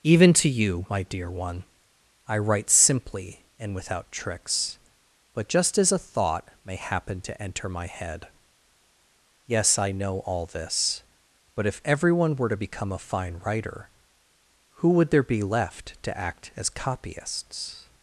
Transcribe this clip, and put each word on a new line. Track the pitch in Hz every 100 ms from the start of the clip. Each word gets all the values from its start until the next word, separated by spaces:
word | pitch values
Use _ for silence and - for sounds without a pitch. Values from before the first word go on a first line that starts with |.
Even | 156 165 180
to | 160 151
you, | 120 104 87 95
my | 98
dear | 90 95 87
one, | 90 90 87 - _ _ _ _ _ -
I | 107
write | 104 104 -
simply | - - 131 - 101 95 - _ _
and | 107
without | 95 - 90 -
tricks, | - - 87 - - - - _ _ _ _ _
but | - 107
just | 170 180 -
as | 185
a | 190
thought | - 117 92 85 - _ 101
may | 92
happen | - 92 - 92
to | - -
enter | 101 - 98
my | 90 85
head. | - 85 78 - _ _ _ _ _ _ _ _ _ _ _ -
Yes, | 110 104 -
I | 98
know | 95 98 95
all | 95 90 82
this; | 85 80 - - - _ _ _ _ _
but | -
if | 104 -
everyone | 147 143 175 170 160
were | 139 117
to | 104
become | 101 - 101
a | 92
fine | - 95 92 87 104
writer, | 110 - - - _ _ _ _ _ _ _ _ -
who | 170
would | 175 160
there | 151
be | 127 113
left | 98 117 98 - - -
to | - -
act | 90 - - -
as | -
copyists? | - - 127 - - - - - - - - - _